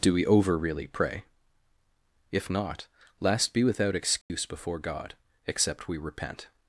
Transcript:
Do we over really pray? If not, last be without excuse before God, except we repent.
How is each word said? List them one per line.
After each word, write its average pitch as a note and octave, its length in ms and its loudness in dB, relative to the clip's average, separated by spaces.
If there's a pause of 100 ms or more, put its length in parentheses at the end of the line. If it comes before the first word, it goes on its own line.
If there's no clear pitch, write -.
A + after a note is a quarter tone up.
Do F2+ 140 6
we F2 100 2
over F#2+ 320 6
really D#2 300 -4
pray? - 380 -4 (1040)
If - 180 -2
not, F#2 380 -4 (320)
last G2 340 2
be A#2 100 2
without G2+ 320 2
excuse - 520 -4
before - 320 -6
God, - 360 -8 (320)
except - 420 -2
we E2 100 -4
repent. - 520 -10 (180)